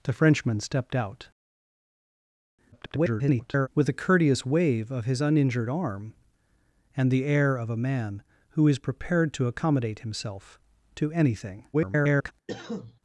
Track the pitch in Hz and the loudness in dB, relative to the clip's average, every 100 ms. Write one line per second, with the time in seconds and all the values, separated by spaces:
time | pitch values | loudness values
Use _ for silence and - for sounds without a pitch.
0 | - 127 160 147 127 107 - 135 - 131 | -4 2 4 4 2 -4 -4 -6 -4 -4
1 | 104 120 - _ _ _ _ _ _ _ | -4 -10 -20 _ _ _ _ _ _ _
2 | _ _ _ _ _ _ _ - - 131 | _ _ _ _ _ _ _ -20 -8 -2
3 | 117 110 139 127 - 139 135 - 143 - | 0 2 2 0 0 -2 0 0 0 -2
4 | - 185 151 127 127 156 170 113 110 131 | 2 4 4 2 0 2 2 0 -2 -6
5 | 113 127 147 151 135 120 117 156 156 98 | -4 -2 2 4 2 0 -4 -4 -4 -6
6 | 110 - _ _ _ _ _ _ _ - | -12 -18 _ _ _ _ _ _ _ 0
7 | 131 131 139 147 143 131 113 113 127 135 | 2 2 2 2 2 0 -4 -4 -2 -2
8 | 107 101 _ _ _ - 151 135 - - | -4 -8 _ _ _ 2 2 2 -4 -8
9 | - 175 165 - 123 - 165 143 117 104 | -2 0 0 0 -4 0 0 2 0 -6
10 | 110 107 113 98 - - _ _ _ - | -8 -8 -10 -12 -18 -20 _ _ _ -6
11 | 151 165 147 107 104 90 - 147 127 147 | -2 2 2 2 -8 -12 -2 -2 0 2
12 | 147 143 - _ - - - 233 117 _ | 4 2 0 _ -14 -14 -10 -10 -10 _